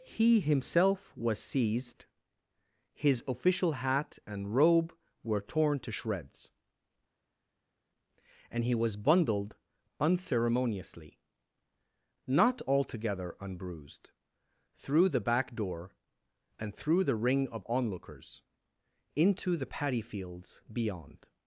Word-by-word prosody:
He 230 - +4
himself 180 +5 +2
was 115 -2 0
seized, 120 -1 -1 0.9
his 140 -5 +2
official 175 +7 +2
hat 135 +2 -1
and 100 +1 -6
robe 165 +3 +5 0.3
were 110 -2 -1
torn 150 +6 +1
to 115 - -7
shreds, 100 -10 -5 2.0
and 120 0 -2
he 125 +1 +1
was 115 -2 0
bundled 110 - +2 0.4
unceremoniously, 120 - 0 1.1
not 240 - +4
altogether 110 -9 -1
unbruised, 90 -6 -8 0.6
through 165 +7 +3
the 125 - +1
back 120 +3 0
door 90 -5 -5 0.6
and 105 -2 -6
through 170 +5 +2
the - - +1
ring 130 +4 +1
of 115 -4 -9
onlookers, 115 -6 -4 0.7
into 180 +1 +2
the 135 - -4
paddy 130 -5 -2
fields 95 -5 -10
beyond. 90 - -5
120 Hz, 100 wpm, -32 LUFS, 105-150 Hz, 2.0 s, robe